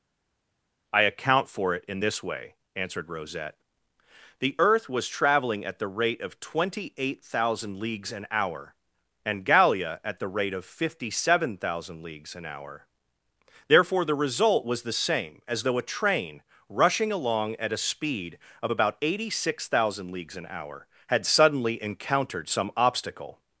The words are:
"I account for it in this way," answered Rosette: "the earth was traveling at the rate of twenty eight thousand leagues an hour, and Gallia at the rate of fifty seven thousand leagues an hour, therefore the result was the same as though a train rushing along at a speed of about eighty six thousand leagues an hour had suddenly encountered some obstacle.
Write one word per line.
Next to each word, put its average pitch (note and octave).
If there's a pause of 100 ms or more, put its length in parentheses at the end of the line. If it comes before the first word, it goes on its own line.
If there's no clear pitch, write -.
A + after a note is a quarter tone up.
(920)
"I G#2
account C3
for F#2
it F2+
in F#2+
this G#2
way," C#2+ (180)
answered F2
Rosette: D#2 (800)
"the C3+
earth G#3+
was B2
traveling B2+
at F#2+
the G#2
rate A2+
of F#2
twenty F3+
eight C3+
thousand A2
leagues G#2+
an G#2
hour, F2 (500)
and G2+
Gallia A#2+
at G#2
the G#2
rate G2
of F#2
fifty D3+
seven D#3
thousand E2+
leagues D#2
an E2+
hour, C#2+ (800)
therefore F3
the D3+
result D3
was A#2
the A2+
same G2
as A#2
though B2
a -
train G#2 (260)
rushing F3
along A2+
at G#2+
a G#2
speed G2+ (240)
of A#2
about A2
eighty G3+
six D#3
thousand G#2
leagues F2
an E2+
hour D2 (220)
had A#2+
suddenly C3+
encountered G#2+
some G2+
obstacle. G2 (200)